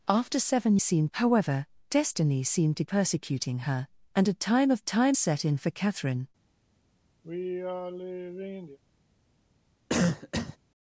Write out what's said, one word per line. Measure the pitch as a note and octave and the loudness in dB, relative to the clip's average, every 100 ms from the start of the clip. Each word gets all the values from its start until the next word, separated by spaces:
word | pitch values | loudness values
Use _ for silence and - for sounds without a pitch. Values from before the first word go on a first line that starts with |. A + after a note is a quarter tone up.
| - | 2
After | G#3 B3 C#4 | 0 0 0
seven | - B3+ A3 G3 | 2 2 4 4
seemed, | - E3 D#3 | 4 2 2
however, | - A#3+ A#3 E3+ C3+ C#3 - _ | 0 2 2 2 -2 -4 -16 _
Destiny | C#4+ D4+ - D3+ C3+ | 0 0 0 0 2
seemed | C3 - D#3 D3+ | 0 2 2 2
to | E3 | -2
persecuting | G3+ F#3 E3 - C3+ - B2 | 0 0 -2 -4 -4 -4 -4
her, | B2 C3 C#3 - - | -2 -4 -4 -14 -4
and | G3 G3 | 2 2
a | |
time | F#3 - B3 C4+ | 0 0 2 4
of | B3 | 2
time | - G#3+ C4 | 0 2 2
set | C#4 - D3 | 2 0 0
in | D#3 D3 | 0 0
for | E3+ | -2
Catherine. | - G3+ - C#3 B2+ C3 _ _ _ _ _ _ _ _ _ E3 F3 F#3 F3+ F#3 F3+ F3+ F3+ F#3 F3+ F3+ F3+ G3 F#3+ E3 C#3 _ _ _ _ _ _ _ _ _ _ _ - F3 D3+ - - - - _ _ | -2 -2 -2 -4 -4 -6 _ _ _ _ _ _ _ _ _ -12 -8 -6 -6 -6 -6 -8 -10 -10 -10 -10 -12 -12 -12 -14 -20 _ _ _ _ _ _ _ _ _ _ _ 2 2 0 -6 -6 -6 -14 _ _